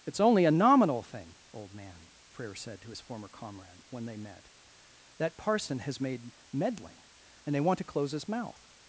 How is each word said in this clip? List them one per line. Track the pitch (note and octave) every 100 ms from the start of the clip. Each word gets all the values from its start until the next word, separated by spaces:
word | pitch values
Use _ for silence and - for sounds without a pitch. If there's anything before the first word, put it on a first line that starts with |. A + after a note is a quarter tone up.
"It's | - -
only | A3 G#3+
a | E3+
nominal | D#3 A3+ C#4 F#3+ B2
thing, | - A2+ E2 - -
old | A#2 G2+
man," | G#2 G2 F2 E2 - -
Frere | - A2+
said | G2 - G2+
to | A#2+
his | G#2+
former | - A#2 G2+
comrade, | - A2 G2 F#2 - -
when | B2 A#2
they | G#2+
met. | G#2+ F2 - - _ _ _ - - -
"That | D#3+ -
parson | - G#3+ - C3
has | C#3+ C3+
made | C3+ B2 A#2+ - -
meddling, | C3+ G3+ A3 F2 - - _ - - -
and |
they | C#3+
want | D#3+ F#3
to |
close | F3+ D3+ C#3+
his | D3+ -
mouth." | A3 A3+ - - -